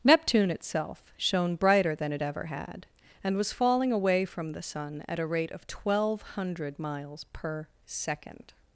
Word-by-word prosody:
Neptune 250 - +8
itself 160 -1 -5
shone 175 -3 +2
brighter 190 -2 +6
than 150 -1 -3
it 145 0 -4
ever 145 0 -3
had, 160 - -9 0.4
and 195 0 +1
was 210 +1 +1
falling 250 +1 +3
away 190 -3 +4
from 170 -3 -7
the - - -9
sun 150 0 -7
at 170 - -4
a 165 - 0
rate 165 0 -1
of - - -12
twelve 210 +1 0
hundred 170 -7 -6
miles 145 -1 -7
per 155 -1 -6 0.2
second. - - -6
170 Hz, 165 wpm, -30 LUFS, 155-200 Hz, 0.4 s, Neptune